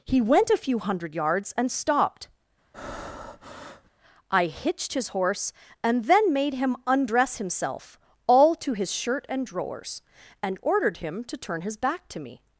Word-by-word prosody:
He 260 -1 +2
went 315 - +5
a 435 - +5
few 260 -9 -2
hundred 180 -6 -5
yards 170 +5 -1
and 245 +1 0
stopped. 295 +3 0 2.0
I 185 -2 +4
hitched 325 - -4
his 255 -6 -2
horse, 190 +1 -1 0.3
and 230 0 +1
then 380 - +6
made 275 0 0
him 255 -1 -1
undress 255 -1 +2
himself, 185 -6 -5 0.3
all 285 +7 +8
to 275 -5 -4
his 195 -3 -3
shirt 245 +8 -2
and 260 -1 -3
drawers, - - -8 0.4
and 190 -2 -4
ordered 325 - +1
him 180 +8 -7
to 300 - -9
turn 170 -9 -7
his 215 +2 -6
back 270 - -3
to - - -10
me. - - -15
245 Hz, 155 wpm, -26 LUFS, 195-280 Hz, 2.0 s, all